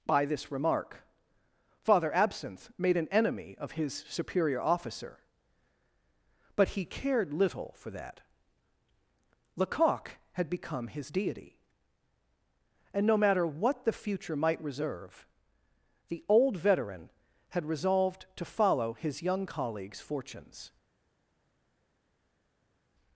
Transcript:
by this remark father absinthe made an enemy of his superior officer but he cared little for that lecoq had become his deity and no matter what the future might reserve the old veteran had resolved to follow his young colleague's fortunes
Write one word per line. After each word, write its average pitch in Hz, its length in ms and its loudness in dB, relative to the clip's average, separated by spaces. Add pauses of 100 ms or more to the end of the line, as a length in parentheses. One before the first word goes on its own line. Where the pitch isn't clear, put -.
by 147 200 4
this 143 260 -4
remark 139 520 -2 (800)
father 165 300 4
absinthe 175 640 0
made 180 200 4
an 160 120 0
enemy 123 500 0
of 139 140 -6
his 151 340 -4
superior 156 540 -2
officer - 580 -2 (1400)
but 196 140 6
he 190 160 -4
cared 240 480 -2
little 160 420 0
for - 160 -12
that 110 300 -10 (1300)
lecoq 185 560 0 (220)
had 170 160 -2
become 151 380 -6
his 135 240 -10
deity 175 500 -4 (1300)
and 202 120 2
no 220 120 6
matter 196 280 4
what 170 400 -2
the 226 60 4
future 190 440 -4
might 160 260 2
reserve 127 680 -8 (800)
the 170 220 -8
old 233 280 6
veteran 131 540 0 (380)
had 170 160 -2
resolved 185 600 0 (100)
to 175 100 -6
follow 139 480 2
his - 280 -6
young 185 240 -2
colleague's 107 560 -6
fortunes - 680 -10 (2500)